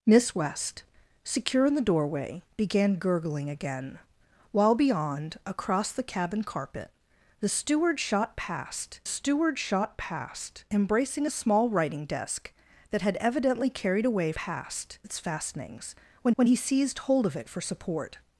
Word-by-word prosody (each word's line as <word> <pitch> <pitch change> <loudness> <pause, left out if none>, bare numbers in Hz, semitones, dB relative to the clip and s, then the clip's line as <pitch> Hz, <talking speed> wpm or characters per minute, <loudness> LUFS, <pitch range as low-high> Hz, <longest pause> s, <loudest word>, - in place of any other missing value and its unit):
Miss 235 +2 +8
West, - - -3 0.4
secure 265 +1 +3
in 290 - +3
the 295 - +2
doorway, 160 - 0 0.2
began 200 -1 +3
gurgling 165 -5 -1
again, 135 -2 -7 0.5
while 215 +1 +6
beyond, 160 - +1
across 195 +1 -1
the 260 - -3
cabin 210 -2 -3
carpet, - - -8 0.5
the 205 - 0
steward 300 - +2
shot 225 +2 0
past - - -6
steward 285 +1 +1
shot 215 +2 -1
past, - - -8
embracing 225 +8 +2
a 305 - +1
small 230 -2 +3
writing 155 -6 0
desk 150 - -5 0.4
that 210 -2 0
had 205 0 +1
evidently 255 +2 +2
carried 200 -1 0
away 185 -11 +1
past - - -6
its - - -7
fastenings - - -7 0.3
when 240 -3 +4
when 245 0 +5
he 250 - +8
seized 270 +3 +1
hold 265 -6 +3
of - - -6
it 115 - -8
for - - -8
support. - - -5
215 Hz, 145 wpm, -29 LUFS, 180-255 Hz, 0.5 s, Miss